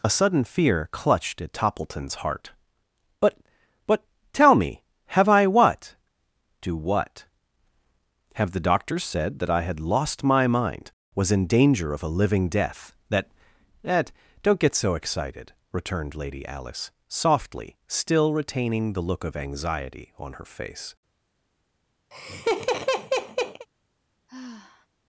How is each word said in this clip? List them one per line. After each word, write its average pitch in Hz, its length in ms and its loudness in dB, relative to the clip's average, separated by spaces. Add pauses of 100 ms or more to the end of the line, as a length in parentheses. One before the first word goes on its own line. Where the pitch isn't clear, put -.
A 92 60 2
sudden 185 340 2
fear 104 480 2
clutched - 500 0
at 80 120 -8
Toppleton's 78 640 -4
heart. - 360 -6 (680)
"But - 180 2 (480)
but 208 180 2 (280)
tell 285 220 8
me, 82 280 0 (240)
have 190 220 4
I 202 180 6
what 190 480 4 (640)
do 85 160 -4
what 80 480 -2 (1080)
have 104 160 0
the 90 100 -2
doctors 95 440 0
said 85 340 -4
that - 100 -4
I 82 140 2
had 85 180 -6
lost 107 440 -2
my 135 220 4
mind, 120 460 -2 (220)
was 98 180 0
in 95 140 2
danger 110 480 4
of 76 80 -8
a 82 60 -6
living 92 420 0
death; - 420 -4 (160)
that" 98 220 -2 (520)
that 180 300 -2 (300)
"Don't 202 180 2
get 147 140 4
so 95 200 0
excited," - 580 -8 (200)
returned 82 420 -6
Lady 69 320 -8
Alice, 65 440 -12 (180)
softly, - 680 -2 (100)
still 156 480 0
retaining 117 580 -2
the 92 80 -4
look 87 240 -4
of 78 120 -6
anxiety 71 840 -8
on 67 160 -12
her - 100 -16
face. - 520 -14 (4000)